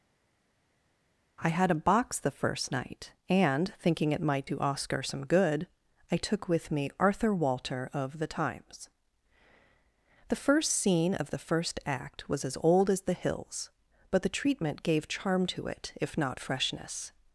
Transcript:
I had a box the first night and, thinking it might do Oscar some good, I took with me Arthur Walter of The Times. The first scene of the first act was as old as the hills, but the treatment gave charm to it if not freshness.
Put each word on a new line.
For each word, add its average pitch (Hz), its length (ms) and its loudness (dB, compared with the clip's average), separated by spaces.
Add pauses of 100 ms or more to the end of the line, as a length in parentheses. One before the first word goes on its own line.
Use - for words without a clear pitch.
(1400)
I 170 80 2
had 180 220 2
a 175 40 6
box - 440 2
the 139 120 -2
first - 400 -4
night - 420 -8 (160)
and, 175 500 4
thinking 160 320 2
it 147 100 -2
might 139 260 0
do 147 140 -4
Oscar 139 440 -2
some 139 220 -6
good, 160 420 2 (440)
I 170 60 2
took - 320 -2
with 165 220 0
me 143 180 0 (100)
Arthur 202 340 2
Walter 131 600 -2
of 143 260 -4
The 156 80 -2
Times. - 600 -6 (1400)
The 240 60 4
first 294 360 2
scene 175 420 4
of - 160 -4
the - 80 -6
first - 480 -2
act 139 420 -6
was 143 160 -2
as 135 180 -6
old 185 280 6
as 190 120 2
the 180 120 -2
hills, - 560 -4 (400)
but 190 140 2
the 190 80 -2
treatment 170 520 -2
gave 156 260 0
charm 185 400 0
to - 200 -6
it - 320 -10
if - 160 -4
not 131 240 -2
freshness. - 720 -6 (220)